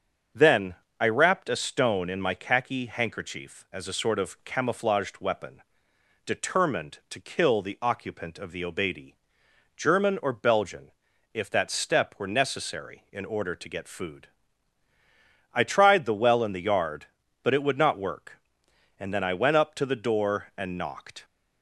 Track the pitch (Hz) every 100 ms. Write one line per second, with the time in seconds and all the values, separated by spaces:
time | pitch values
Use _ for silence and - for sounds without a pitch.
0 | _ _ _ - 151 117 95 87 _ _
1 | 113 113 165 190 - 120 - - 123 98
2 | 90 95 95 92 - 127 131 131 120 -
3 | 113 - - - 69 - _ 95 92 -
4 | 117 101 92 - - - 123 113 113 101
5 | 92 - 95 87 69 65 _ _ _ _
6 | _ _ - 107 - 185 175 98 76 -
7 | _ - - - 165 110 95 - 120 113
8 | 95 - 85 - 92 87 87 85 98 73
9 | 67 _ _ _ _ _ _ - 143 185
10 | 202 196 143 117 120 110 95 69 71 _
11 | _ _ _ 110 98 107 95 - - 156
12 | 113 - 95 117 131 98 - 82 69 -
13 | _ 101 95 107 90 85 82 85 - -
14 | 87 71 - _ _ _ _ _ _ _
15 | _ _ _ _ _ 123 117 - 196 202
16 | 113 101 120 120 110 92 92 98 80 76
17 | - _ _ _ 120 139 139 131 151 98
18 | 95 73 - - _ _ _ _ _ _
19 | 98 101 92 92 127 156 156 - 135 127
20 | 117 107 104 101 - - 92 90 80 65
21 | - - - _ _ _